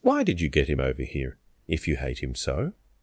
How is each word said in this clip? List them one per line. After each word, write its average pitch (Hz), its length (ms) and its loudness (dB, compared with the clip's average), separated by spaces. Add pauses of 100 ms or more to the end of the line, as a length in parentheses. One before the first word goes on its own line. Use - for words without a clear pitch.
"Why 285 200 6
did 95 180 2
you 80 80 2
get 69 180 4
him 71 140 0
over 67 240 0
here, 65 360 -6 (280)
if 80 180 -2
you 76 120 2
hate 64 260 -6
him 65 100 -6
so? 98 400 -4 (300)